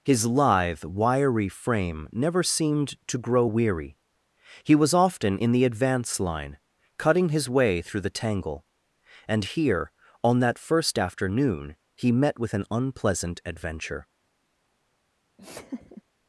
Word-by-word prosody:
His 130 -5 +3
lithe, 95 - +3
wiry 115 +1 +1
frame 90 -8 -4
never 165 - 0
seemed 150 -5 +1
to 135 - -3
grow 120 +1 +2
weary. 105 - -1 0.7
He 150 - +6
was 155 +3 +4
often 180 - +3
in 115 +3 +1
the 125 +1 +4
advance 125 -1 0
line, 75 -5 -5 0.4
cutting 175 +2 +3
his 150 -4 0
way 125 -10 +3
through 100 +4 -6
the 100 - -4
tangle, 105 -5 -5 0.6
and 110 -2 -1
here 150 - -1 0.3
on 120 +1 +4
that 120 -2 +1
first 160 -1 +1
afternoon 95 - -2 0.2
he 125 - +1
met 130 +2 +2
with 115 -1 -5
an 100 -2 -2
unpleasant 100 -8 -3
adventure. 85 -2 -9
115 Hz, 125 wpm, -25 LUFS, 95-135 Hz, 0.7 s, He